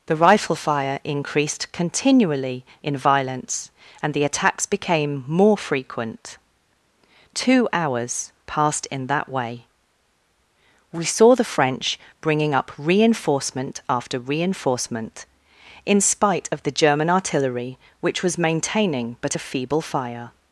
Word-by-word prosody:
The 165 - +1
rifle 170 +1 +5
fire 140 -3 -2
increased 145 0 -2
continually 160 - +2 0.2
in 145 -2 -3
violence, 130 -1 0 0.3
and 150 0 -2
the 145 0 +1
attacks 145 +7 +1
became 150 -8 -1
more 200 +6 +5
frequent. 130 - -6 1.0
Two 255 -3 +4
hours 125 -8 -2
passed 150 -1 0
in 130 -2 -8
that 140 +1 -1
way. 120 -3 -6 1.3
We 165 0 -6
saw 230 +10 +7
the 245 - +1
French 130 - 0 0.2
bringing 150 -2 +1
up 130 - 0
reinforcement 155 - +1
after 125 +2 -2
reinforcement, 130 - -3 0.6
in 200 +1 +4
spite 200 -2 +3
of 150 - -5
the 145 - -3
German 155 +3 +3
artillery 130 -9 -1 0.2
which 175 - -1
was 180 -2 -1
maintaining 160 - 0
but 145 +3 -2
a 170 - -4
feeble 140 +4 -3
fire. 120 -7 -7
150 Hz, 120 wpm, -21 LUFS, 130-170 Hz, 1.3 s, saw